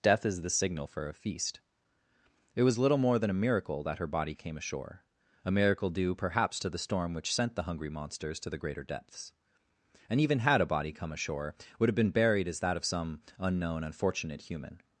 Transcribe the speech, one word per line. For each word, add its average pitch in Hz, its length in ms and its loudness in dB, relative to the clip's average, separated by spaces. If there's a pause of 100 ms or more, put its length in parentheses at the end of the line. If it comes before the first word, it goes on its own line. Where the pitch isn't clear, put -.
Death 104 240 6
is 95 160 0
the 87 80 -4
signal 85 380 -2
for 76 200 -6
a 76 60 -8
feast. - 460 -6 (960)
It 120 80 2
was 120 160 4
little 139 180 4
more 123 220 4
than 107 100 2
a 95 60 0
miracle 95 480 0
that 76 160 -2
her 85 80 -2
body 78 260 -2
came 78 240 -10
ashore, - 460 -10 (420)
a 92 60 0
miracle 101 400 4
due 92 240 0
perhaps 98 440 0
to 92 120 -4
the 87 80 -6
storm 87 340 -2
which 80 200 -6
sent 120 220 -2
the 87 80 -4
hungry 80 260 -6
monsters 78 500 -8
to - 100 -10
the 78 80 -6
greater 71 260 -6
depths. - 480 -10 (760)
And 123 100 2
even 147 200 4
had 131 200 6
a 90 60 6
body 78 260 -2
come 78 200 -8
ashore 73 420 -6 (240)
would 113 100 4
have 113 80 2
been 110 140 4
buried 104 380 4
as 87 140 -6
that 90 160 0
of 85 60 -4
some 82 380 -4 (160)
unknown, 87 460 0
unfortunate 80 580 -4
human. 73 400 -10 (180)